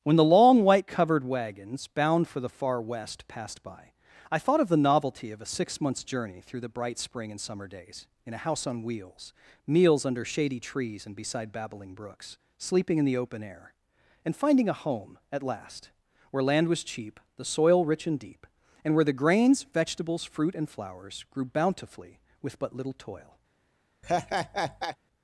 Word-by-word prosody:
When 150 +1 +4
the 160 - +8
long, 220 +9 +9
white 195 -1 +6
covered 160 -5 +2
wagons, 120 -1 -6
bound 160 +2 +2
for 145 - -7
the 125 -2 -6
far 130 -3 -3
West, 115 -1 -9
passed - - -12
by, - - -18 0.4
I 160 - +1
thought 265 - +2
of 305 - +3
the 165 - +3
novelty 140 -4 +2
of 110 0 -14
a - - -8
six 180 -3 -4
months' 140 -5 -3
journey 110 -9 -7
through 125 +5 -11
the 120 -3 -11
bright 120 -1 -5
spring 115 -3 -7
and 105 -1 -13
summer 100 -2 -9
days 95 +1 -16 0.2
in 115 - -11
a 115 - -10
house 155 -2 -3
on 120 -2 -5
wheels, 110 -6 -10 0.4
meals 155 -1 +6
under 125 -4 -3
shady 145 -6 -2
trees 110 -5 -7
and 105 -2 -14
beside 110 0 -7
babbling 105 -3 -11
brooks, 100 -1 -16 0.2
sleeping 180 -2 0
in 150 - +3
the 130 -2 +1
open 120 -3 -6
air, 90 -5 -17 0.5
and 160 - -3
finding 275 -5 +4
a 160 -6 -2
home, 105 -4 -6
at 140 0 -5
last, 130 -2 -9 0.4
where 135 0 -1
land 150 +5 +3
was 170 -1 0
cheap, 120 -10 -11 0.2
the 130 - -12
soil 170 +4 +5
rich 155 +2 -2
and 155 -4 -1
deep, - - -20 0.4
and 155 0 +1
where 160 0 +5
the 145 - +2
grains, 200 - +4
vegetables, 165 0 -2
fruit, 160 +5 -3
and 155 -2 -4
flowers 95 -5 -13
grew 135 -1 -5
bountifully 160 +8 -4 0.2
with - - -9
but - - -7
little 130 +1 -8
toil. - - -17
135 Hz, 185 wpm, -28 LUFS, 115-160 Hz, 0.5 s, long